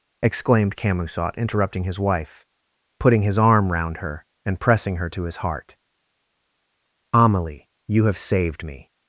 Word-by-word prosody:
exclaimed 110 -5 +2
Camusot, 85 -4 -3
interrupting 105 -5 -2
his 95 +1 -5
wife, 95 -5 -3 0.5
putting 115 -4 +5
his 105 +1 +1
arm 110 -4 +5
round 80 -1 -3
her, 75 -2 -9 0.2
and 95 -2 -4
pressing 105 -5 +2
her 85 0 -5
to 90 +2 -7
his 85 -1 -5
heart. - - -7 1.4
"Amelie, 95 - +2 0.2
you 110 +1 +2
have 105 -4 +1
saved 85 -5 +1
me!" 70 -5 -14
95 Hz, 140 wpm, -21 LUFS, 85-105 Hz, 1.4 s, putting